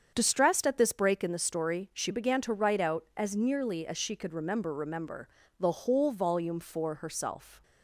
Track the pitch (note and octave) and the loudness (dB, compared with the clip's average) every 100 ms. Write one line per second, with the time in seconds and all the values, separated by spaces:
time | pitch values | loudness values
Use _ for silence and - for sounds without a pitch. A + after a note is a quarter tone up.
0 | _ - A3 - C#4+ F#4 D4 C4+ A3+ - | _ 0 0 4 4 4 0 4 2 4
1 | G3 G3 F3+ F3 - E3+ D#3+ F3 G3 - | 2 2 -2 -2 -2 -2 -2 -2 -6 -6
2 | - A3 A#3 C4 B3 G#3 G#3+ G#3 E3 E3 | -4 0 0 0 -2 0 2 2 2 0
3 | _ - G#3 G3+ A#3+ C#4 B3+ E3 D#3+ E3 | _ -4 -2 0 2 0 -2 -4 -6 -6
4 | - G#3+ F3 D#3+ D#3 A3 E3+ D3 D3 E3 | -6 -6 -6 -4 -2 -2 -2 -4 -4 -4
5 | D#3+ - - _ _ _ F3+ E3 - C4 | -6 -10 -12 _ _ _ 0 0 2 4
6 | D4 G#3 F3+ F3 E3+ E3+ - E3 D#3+ D3+ | 4 2 0 2 0 -4 -6 -4 -4 -4
7 | D#3+ - C#3 - - - _ _ | -8 -4 -4 -6 -14 -20 _ _